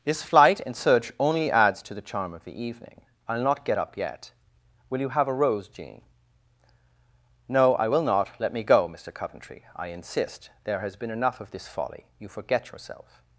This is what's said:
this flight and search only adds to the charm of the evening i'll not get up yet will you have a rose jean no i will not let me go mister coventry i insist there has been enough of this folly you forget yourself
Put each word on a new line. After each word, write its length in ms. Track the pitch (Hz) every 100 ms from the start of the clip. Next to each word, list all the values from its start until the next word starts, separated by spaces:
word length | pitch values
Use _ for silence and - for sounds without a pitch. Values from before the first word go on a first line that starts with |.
this 200 | - 156
flight 380 | - 160 151 202
and 100 | -
search 360 | 123 156 123 117 -
only 320 | 143 160 156
adds 320 | 113 107 92
to 100 | -
the 80 | 104
charm 320 | - 104 90
of 100 | 85
the 200 | 92 71
evening 380 | 120 117 - - _ _ -
i'll 160 | 117
not 220 | 131 143
get 120 | -
up 220 | 101 82 -
yet 340 | 85 62 - _ _ _ _ _ _
will 120 | 131
you 80 | 135
have 180 | 139 135
a 60 |
rose 340 | 131 143 107 95
jean 360 | - 71 55 _ _ _ _ _ _ _ _ _ _ _ _ _ _ -
no 260 | 131 131
i 140 | 127 113
will 140 | 147
not 260 | 147 101 98 -
let 140 | 110
me 100 | 117
go 240 | 110 120 85
mister 240 | 82 -
coventry 540 | - 92 - - - -
i 120 | - 87
insist 640 | 87 92 147 104 - - _
there 160 | - 98
has 160 | 101
been 160 | 95 117
enough 300 | 113 127 -
of 100 | 104
this 160 | 117 -
folly 380 | - 67 - _ _
you 120 | 104
forget 420 | - 98 127 -
yourself 500 | - - - - _ _